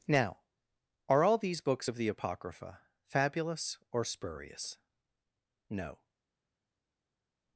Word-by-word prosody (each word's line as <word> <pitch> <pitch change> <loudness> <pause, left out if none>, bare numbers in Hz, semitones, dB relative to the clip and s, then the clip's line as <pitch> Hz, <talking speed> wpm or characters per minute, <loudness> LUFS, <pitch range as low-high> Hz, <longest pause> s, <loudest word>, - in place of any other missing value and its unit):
Now, - - +4 0.7
are 135 +3 +8
all 215 +5 +8
these 180 -7 -2
books 135 -5 +1
of 130 -2 -2
"the 115 -2 0
Apocrypha" 105 - -5 0.2
fabulous 155 +4 0
or 120 -1 0
spurious? - - -6 0.9
No. - - -7
145 Hz, 95 wpm, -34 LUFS, 130-170 Hz, 0.9 s, are